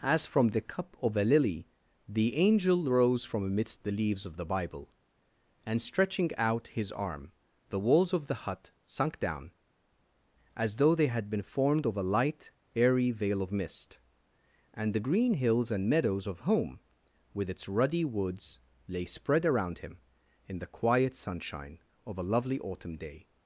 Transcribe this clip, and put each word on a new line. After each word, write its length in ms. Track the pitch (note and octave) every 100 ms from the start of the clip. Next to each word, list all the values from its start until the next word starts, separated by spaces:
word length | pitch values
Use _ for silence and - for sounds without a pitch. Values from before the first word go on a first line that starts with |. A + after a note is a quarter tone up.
As 220 | C3 D#3
from 240 | - C#3+ A#2+
the 120 | A2
cup 360 | - - - -
of 120 | A#2+
a 80 | G#2
lily, 440 | G#2 D3+ A#2+ E2+ - _ _ _ -
the 260 | G#2+ A2
angel 500 | D3 F#3+ A3 F3+ F3+
rose 380 | D3 B2+ B2 B2
from 200 | - G#2+
amidst 400 | G2 G2+ A2+ -
the 80 | G#2
leaves 340 | G2+ G#2+ G2
of 100 | F#2+
the 120 | D#2+ E2
Bible; 480 | F#2+ F2 D2 C#2+ _ _ _ _ _ _ _
and, 160 | - A3+
stretching 520 | - - F#3+ - E3+ -
out 360 | A2+ A#2 -
his 180 | - G2
arm, 420 | - G2 D2 C#2+ _ _ _ _
the 100 | G2
walls 320 | G#2 D#3 F#3
of 140 | F3
the 240 | C#3+ - -
hut 220 | F#2+ - _
sunk 380 | - - D3+ -
down, 320 | F#2 D2 D#2 _ _ _ _ _ _ _ _ _ _
as 220 | - A2+ A2
though 180 | D3
they 100 | E3
had 240 | D3 A#2+ G#2
been 140 | G#2
formed 420 | - - C#3 D3+
of 120 | C#3 G2
a 60 |
light, 460 | F#2 G#2 C#3 - - _ _
airy 360 | A2+ B2 B2+ B2
veil 320 | A2 G2+ G2+
of 80 | F#2
mist, 480 | G2+ F2 - - - _ _ _ _ _ _ _
and 220 | - A2
the 100 | G#2+
green 300 | A#2 F#3+ B3
hills 340 | E3+ B2 A#2 A#2
and 180 | G2+ G2
meadows 380 | D#3 B2 G2
of 200 | G2 F2+ D#3
home, 280 | G#3 E2+ C2 _ _ _ _ _
with 120 | G2+ F#2
its 220 | F#2 -
ruddy 340 | G2 C#3 E3+
woods, 540 | D#3+ G#2+ F#2+ F#2 - - _ _ -
lay 180 | F2+
spread 400 | F2+ - - D3+
around 340 | E3 B2 F#2 -
him 200 | F2 - _ _ _ _ -
in 100 | F#2
the 160 | F2+
quiet 420 | - A#2 B2 C3
sunshine 640 | - - F2 - D2+ C#2+ E2 _ _ -
of 100 | F#2
a 120 | F2+
lovely 300 | A2+ B2 C3+
autumn 340 | G2 F#2 F2+
day. 320 | D#2+ D#2+ D2+ _ _